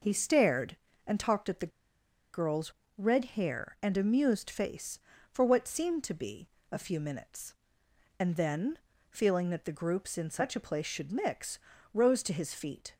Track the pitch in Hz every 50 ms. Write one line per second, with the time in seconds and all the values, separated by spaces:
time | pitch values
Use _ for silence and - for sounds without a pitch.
0 | - 208 196 - - - 320 294 233 165 123 131 - - - _ _ _ _ _
1 | _ - 214 202 - - 214 202 - - 175 - 180 165 _ _ _ _ _ _
2 | _ _ _ _ _ _ - - 170 156 151 156 160 - - _ _ _ _ -
3 | 196 220 240 269 247 - - 220 190 151 123 - - - - _ - 208 185 196
4 | 196 208 233 269 294 262 220 - - - - - - - - - - - - -
5 | _ _ - - - _ _ - 254 240 247 240 - - - - 320 349 339 311
6 | - - 180 160 123 101 107 - - _ _ _ _ _ - 185 - - 180 156
7 | 147 147 139 - - _ - - - - - _ _ _ _ _ _ _ _ _
8 | _ _ _ _ 185 180 165 165 165 151 147 156 196 269 320 - _ _ _ _
9 | _ _ - - 226 202 185 180 180 175 175 165 _ - 151 - 170 165 175 190
10 | - - - 175 160 156 - - 254 277 - 220 - - 160 151 151 - - -
11 | 147 147 196 311 415 - - _ - - - - _ - - - - _ - 208
12 | 240 254 262 - - - 170 156 151 - - - - 147 139 - _ - -